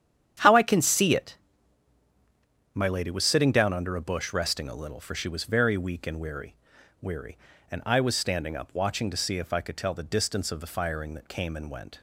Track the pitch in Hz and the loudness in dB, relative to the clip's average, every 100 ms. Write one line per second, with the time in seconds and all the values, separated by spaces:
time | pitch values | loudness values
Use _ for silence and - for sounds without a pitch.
0 | _ _ _ - 208 233 226 196 - - | _ _ _ 4 8 8 8 4 4 4
1 | 190 - - - _ _ _ _ _ _ | 4 2 0 -20 _ _ _ _ _ _
2 | _ _ _ _ _ _ _ 101 98 92 | _ _ _ _ _ _ _ -2 0 0
3 | 87 92 - 156 143 120 104 90 90 90 | -2 0 2 4 6 4 4 0 -2 -4
4 | 82 85 - 92 82 - 71 62 76 71 | -2 -4 -2 -2 -2 -4 -6 -8 -10 -12
5 | - 80 92 82 - 113 120 101 90 87 | -10 -6 -6 -6 0 2 2 2 -2 -6
6 | - 80 80 71 - _ _ - - _ | -6 -6 -6 -8 -12 _ _ -20 -20 _
7 | 95 80 - - - - _ 87 - 123 | -8 -8 -10 -18 -20 -20 _ -8 2 2
8 | 127 - - 90 80 73 - 85 98 - | 4 0 0 -2 -2 -6 -6 -2 -2 0
9 | 107 92 - 92 85 87 - 90 95 87 | -4 -2 -4 -4 -2 -4 -4 -6 -4 -4
10 | 76 107 - 104 - 80 82 - 85 78 | -4 -2 -2 -4 -4 -6 -8 -4 -4 -4
11 | 78 76 - - 87 78 76 64 50 - | -8 -10 -10 -6 -4 -6 -10 -12 -14 -18